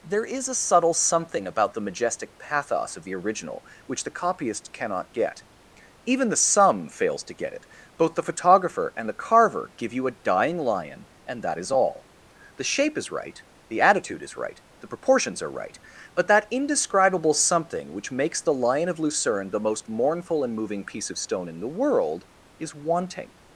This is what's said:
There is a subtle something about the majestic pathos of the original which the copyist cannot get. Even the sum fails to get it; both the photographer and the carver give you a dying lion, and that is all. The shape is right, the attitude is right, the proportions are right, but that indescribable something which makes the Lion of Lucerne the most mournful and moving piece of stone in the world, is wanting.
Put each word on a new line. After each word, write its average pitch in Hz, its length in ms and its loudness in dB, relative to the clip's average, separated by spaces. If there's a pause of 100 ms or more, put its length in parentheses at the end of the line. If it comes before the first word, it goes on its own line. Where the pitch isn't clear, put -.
There 202 220 -2
is 262 220 -6
a 262 80 -4
subtle 170 400 4
something 160 500 0
about 98 300 0
the 113 60 -4
majestic 104 580 -4
pathos - 580 -4
of 85 60 -16
the 92 100 -6
original 92 500 -6 (220)
which - 180 -6
the - 80 -6
copyist 170 640 -4
cannot 101 400 -6
get. 104 300 -2 (640)
Even 254 220 2
the 165 60 0
sum 131 540 4
fails 78 360 -2
to - 100 -16
get 78 180 -8
it; - 140 -16 (300)
both 165 180 2
the 165 80 -2
photographer 175 760 2
and 110 100 -4
the 107 60 -4
carver 214 640 4
give 113 160 -4
you 127 140 -2
a 120 100 -4
dying 113 400 2
lion, 95 500 -4 (200)
and 120 160 -8
that 82 160 -2
is 95 120 -6
all. 123 360 2 (480)
The - 80 -10
shape 302 340 0
is - 140 -6
right, - 320 -8 (240)
the 110 140 -2
attitude 156 420 4
is 67 120 -14
right, - 240 -8 (200)
the - 80 -16
proportions 262 520 0
are 76 120 -6
right, 57 260 -12 (380)
but 175 120 0
that 208 220 6
indescribable 190 880 2
something 95 560 0
which 95 200 -10
makes 135 300 -2
the 156 140 2
Lion 135 340 2
of 165 80 -4
Lucerne 123 540 -2
the 104 80 0
most 107 280 -2
mournful 147 560 0
and 120 120 -4
moving 104 280 -4
piece - 280 -10
of 87 80 -10
stone 92 280 -4
in 82 120 -12
the 101 80 -6
world, 147 580 0 (320)
is 151 160 -10
wanting. 170 600 -4 (220)